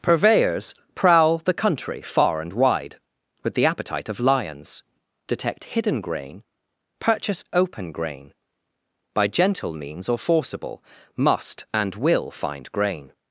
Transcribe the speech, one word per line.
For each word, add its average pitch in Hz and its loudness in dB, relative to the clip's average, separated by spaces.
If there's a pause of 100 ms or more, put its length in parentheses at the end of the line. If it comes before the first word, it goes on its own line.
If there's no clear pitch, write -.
Purveyors 160 2 (220)
prowl 165 6
the 175 0
country 131 -2
far 87 2
and 85 -6
wide, 95 0 (480)
with 110 -2
the 123 4
appetite 82 -4
of 107 -6
lions; 113 -2 (460)
detect - -4
hidden 202 -2
grain, 80 -8 (580)
purchase - -2 (100)
open 175 0
grain; 76 -6 (800)
by 104 2
gentle 165 0
means 78 -6
or 120 2
forcible, - -2 (340)
must - 0
and 101 0
will 104 0
find 71 -6
grain. 90 -2 (200)